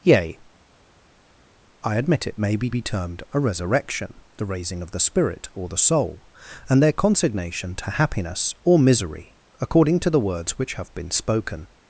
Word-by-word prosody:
Yea, - - +4 1.5
I 110 -1 -1
admit 140 +4 +1
it - - -7
may 105 0 0
be 125 +2 -3
be 120 0 -4
termed 90 -6 -6
a 145 - +1
resurrection, 95 -10 -2 0.2
the 110 - -5
raising 90 -2 -6
of 85 - -14
the - - -7
spirit - - +1
or 90 -2 -8
the - - -11
soul - - +3 0.4
and 135 +2 +6
their 155 - +6
consignation 105 - 0
to 100 0 -7
happiness 100 - -1
or 175 0 +7
misery, 115 - +2 0.2
according 165 +1 +4
to 180 - 0
the 155 - +4
words 90 -5 -3
which 130 - -4
have - - -11
been - - -10
spoken. 110 -2 -2
110 Hz, 165 wpm, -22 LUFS, 90-145 Hz, 1.5 s, or